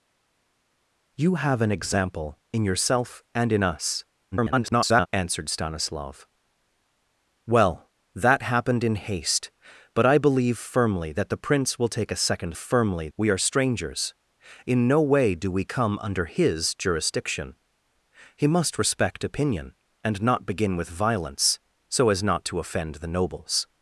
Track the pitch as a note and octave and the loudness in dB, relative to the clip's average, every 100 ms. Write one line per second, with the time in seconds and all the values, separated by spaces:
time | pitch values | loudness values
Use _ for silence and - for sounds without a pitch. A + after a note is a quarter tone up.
0 | _ _ _ _ _ _ _ _ _ _ | _ _ _ _ _ _ _ _ _ _
1 | _ - E3 F3 C#3+ B2+ A2 F#2+ - F#2+ | _ 0 0 2 0 2 2 0 0 0
2 | F#2 F2 D2+ - _ A2+ G2+ F#2 - B2 | 0 -4 -10 -12 _ -2 0 0 0 0
3 | A#2+ - _ A#2 A#2+ G#2 F#2+ D#2 - - | -2 -10 _ -2 0 2 2 0 -6 -6
4 | - _ _ F#2+ A2+ C3+ A2+ A#2+ A2 A2+ | -10 _ _ -2 0 0 0 0 4 2
5 | F2+ G2 F2 - D#2 - D#2+ D#2 - D#2 | 2 -2 -2 -4 -6 -6 -6 -4 -6 -6
6 | C#2 C2+ - _ _ _ _ _ _ _ | -8 -12 -20 _ _ _ _ _ _ _
7 | _ _ _ _ - A#2 G2 D2 _ _ | _ _ _ _ 2 4 4 2 _ _
8 | _ G2 A#2+ C3+ A2 D3 A#2 B2 A#2 G#2 | _ 0 2 2 2 0 0 0 0 -2
9 | - F#2 D#2 - - _ - - _ - | -4 -6 -2 -4 -6 _ -20 -20 _ 2
10 | B2 D3 C#3 C3 B2 A2+ - B2+ A#2 F#2+ | 4 6 4 4 2 -2 -2 2 2 2
11 | D#2+ D2+ F#2+ G#2 - C#3+ C3 - A#2 - | -2 -4 -4 -4 0 0 0 -2 -2 -2
12 | G2+ G2 - A2 F2 F2 - B2+ A2 F2 | -4 -2 -2 -2 -4 -10 0 2 2 0
13 | D#2 - G#2+ F#2+ - C#3+ C3 A#2 D#2 C2 | -6 0 0 2 0 0 0 -2 -6 -6
14 | - _ _ _ - - - B2 A#2+ D3 | -8 _ _ _ -20 -14 0 2 4 4
15 | D3 C#3 A#2 E2+ G2 F#2 F2+ - A2+ G2+ | 4 4 4 2 -2 -2 -2 -2 0 0
16 | G#2+ F#2 E2 - D#3 D#2+ D#2+ - G2 D#2+ | -2 -2 -2 0 0 0 -4 -2 -2 -2
17 | - - - - C2+ - _ _ _ _ | -2 -4 -6 -8 -8 -14 _ _ _ _
18 | _ _ - _ D3 F3 D3+ - G#2 - | _ _ -20 _ 2 2 0 -2 -2 0
19 | F#2+ - G2 - D3 F#2 C2 _ _ _ | -2 -2 -8 -2 -2 -2 -8 _ _ _
20 | A2 G2+ A#2 B2+ - F#2 G#2 F2+ E2 E2+ | -4 0 0 0 -2 -2 0 0 -4 -2
21 | G#2+ A2 D2+ C#2 - - _ _ _ - | 0 0 -4 -2 -2 -2 _ _ _ 2
22 | A#2 F#2+ G#2 E2+ - F2+ D#2 F#2+ D#2+ D2 | 4 4 2 0 -2 -6 -4 -4 -4 -8
23 | E2+ F2+ F2 D#2 - - - _ | -4 0 -2 -4 -6 -6 -6 _